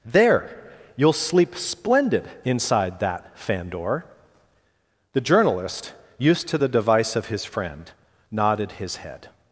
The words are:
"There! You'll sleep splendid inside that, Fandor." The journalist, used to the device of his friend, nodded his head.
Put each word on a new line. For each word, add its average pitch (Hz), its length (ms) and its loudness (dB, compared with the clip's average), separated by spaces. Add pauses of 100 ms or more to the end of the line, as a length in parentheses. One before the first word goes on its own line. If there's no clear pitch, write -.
"There! 165 440 4 (460)
You'll 151 180 4
sleep 175 420 2
splendid 233 720 0 (160)
inside 107 560 0
that, 92 380 -4
Fandor." 92 680 -4 (1080)
The 135 80 0
journalist, 113 720 0 (240)
used 156 320 2
to 165 80 -2
the 139 120 0
device 113 480 2
of 110 120 -2
his 107 180 -6
friend, 85 440 -10 (420)
nodded 107 400 0
his - 260 -10
head. 71 300 -16 (240)